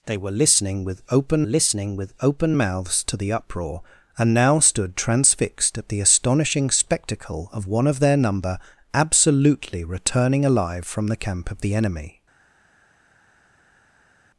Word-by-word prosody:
They 110 - -4
were 100 0 -9
listening 100 -6 +3
with 95 0 -10
open 140 +4 0
listening 105 -11 0
with 95 0 -10
open 145 +4 0
mouths 95 -9 -1
to - - -4
the 100 +1 -6
uproar, 85 -8 -8 0.4
and 115 0 +1
now 130 +7 +3
stood 105 -9 +3
transfixed 125 +4 +2
at - - -13
the 105 - -6
astonishing 135 - +3
spectacle 85 -5 -2
of 105 -4 -9
one 115 +7 -1
of 145 -2 -1
their 140 -1 +4
number 95 -8 -2 0.3
absolutely 145 - +2
returning 125 +10 -1
alive 90 -10 -1
from 105 +4 -6
the 110 +1 -3
camp 95 -5 -9
of 105 -3 -13
the 100 +1 -4
enemy. 90 -7 -5
110 Hz, 140 wpm, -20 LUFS, 95-135 Hz, 0.4 s, their